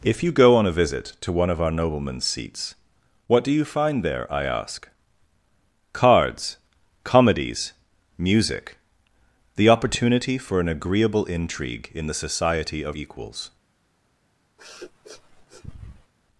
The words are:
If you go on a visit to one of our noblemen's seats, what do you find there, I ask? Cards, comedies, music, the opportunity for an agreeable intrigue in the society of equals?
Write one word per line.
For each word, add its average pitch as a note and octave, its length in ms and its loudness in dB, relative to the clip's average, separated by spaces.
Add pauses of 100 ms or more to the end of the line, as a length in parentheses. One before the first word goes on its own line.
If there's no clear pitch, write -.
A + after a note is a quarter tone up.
If A#2+ 200 0
you E3+ 80 0
go B2 240 8
on A2 100 4
a F#2 60 2
visit D2+ 500 -2
to - 100 -6
one F2 180 0
of E2+ 120 -2
our E2 100 0
noblemen's D2 540 -4
seats, - 500 -8 (520)
what A#2+ 160 4
do C#3 80 -2
you D3+ 120 0
find D3 400 -2
there, C2 300 -4
I C#2+ 100 -2
ask? A#1+ 440 -6 (1040)
Cards, F2 640 4 (460)
comedies, D#2 720 2 (440)
music, F2+ 600 0 (800)
the G#2+ 120 6
opportunity B2 680 2
for F#2+ 220 -4
an E2+ 80 0
agreeable G2+ 580 0
intrigue D#2 680 -8
in D#2+ 140 -6
the D2+ 60 -6
society D#2+ 680 -4
of D2+ 140 -8
equals? B1 580 -14 (3000)